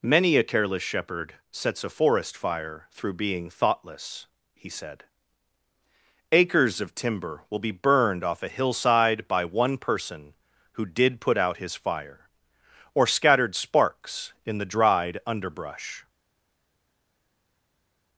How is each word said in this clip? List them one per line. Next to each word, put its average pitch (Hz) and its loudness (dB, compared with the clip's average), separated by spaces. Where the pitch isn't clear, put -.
"Many 160 4
a 120 6
careless 101 0
shepherd 87 -6
sets - -4
a 123 -6
forest 120 2
fire 80 -6
through 101 -6
being 90 -4
thoughtless," - -4
he - -18
said. 76 -14
"Acres 160 4
of 92 -8
timber 87 -6
will 104 -4
be 113 -4
burned 107 2
off 87 -4
a 95 -6
hillside 117 2
by 90 0
one 120 0
person 80 -6
who 110 -6
did 123 2
put 120 2
out 90 0
his 87 -8
fire, 73 -8
or 131 6
scattered 127 4
sparks - -2
in 110 -6
the 101 -4
dried 92 2
underbrush. 90 -8